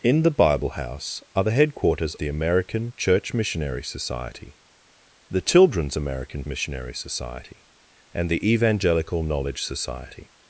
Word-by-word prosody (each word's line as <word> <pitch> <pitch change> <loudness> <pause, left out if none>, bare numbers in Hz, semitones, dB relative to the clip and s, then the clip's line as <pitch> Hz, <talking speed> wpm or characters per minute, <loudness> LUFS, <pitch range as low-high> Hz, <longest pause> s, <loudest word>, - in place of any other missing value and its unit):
In 135 +7 +4
the 165 - +5
Bible 75 - +3
House - - -7
are 95 - +3
the 110 - +1
headquarters 130 - +2
the 75 - -4
American 90 +10 -1
Church 95 +1 +1
Missionary 80 - -2
Society, 60 -1 -7 0.7
the 95 - -1
Children's 90 - +5
American 70 -1 -6
Missionary 65 -3 -5
Society, 60 -1 -8 0.5
and 85 0 -2
the 85 +5 +1
Evangelical 90 -8 +2
Knowledge 70 -4 -3
Society. - - -7
85 Hz, 125 wpm, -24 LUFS, 70-110 Hz, 0.7 s, the